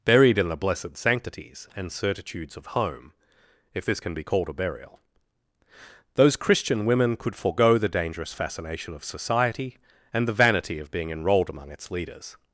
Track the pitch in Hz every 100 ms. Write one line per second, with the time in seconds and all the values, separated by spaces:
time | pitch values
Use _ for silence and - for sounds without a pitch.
0 | - 120 131 101 87 80 95 90 90 -
1 | 117 123 - - - - - - 90 -
2 | 101 98 - 90 78 - - 127 101 64
3 | 64 _ _ _ _ _ _ 95 104 104
4 | - 80 - 98 80 76 92 64 - -
5 | _ _ _ _ _ _ _ - - -
6 | _ - 143 - - 196 - 117 107 123
7 | 120 113 117 - 98 85 117 117 104 90
8 | 82 80 80 - 80 - 80 82 - 76
9 | - - - 117 123 113 131 _ _ _
10 | _ 113 117 107 120 98 - 78 73 87
11 | 80 80 82 98 85 76 71 73 - 90
12 | 87 - - - _